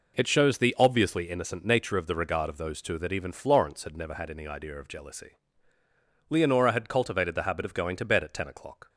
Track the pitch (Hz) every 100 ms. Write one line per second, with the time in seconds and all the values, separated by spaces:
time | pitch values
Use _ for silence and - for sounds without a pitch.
0 | _ - 123 151 143 123 123 - 127 120
1 | 95 92 87 87 87 90 95 117 - 98
2 | 82 82 85 82 78 76 80 76 - 82
3 | 87 95 90 - 127 143 78 - - 80
4 | 80 78 80 78 76 73 76 71 69 80
5 | 71 - - _ _ _ _ _ _ _
6 | _ _ _ 160 151 127 123 113 113 131
7 | 120 95 87 82 92 87 98 - 87 92
8 | 110 107 - - 80 - 71 - -